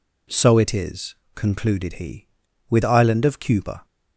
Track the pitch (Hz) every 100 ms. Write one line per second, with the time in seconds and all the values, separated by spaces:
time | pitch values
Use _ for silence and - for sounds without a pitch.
0 | _ _ _ - 127 113 107 104 80 -
1 | - - _ - 107 98 110 98 90 -
2 | 85 - _ _ _ _ _ 113 110 120
3 | 117 113 143 - - 104 - - _ _
4 | _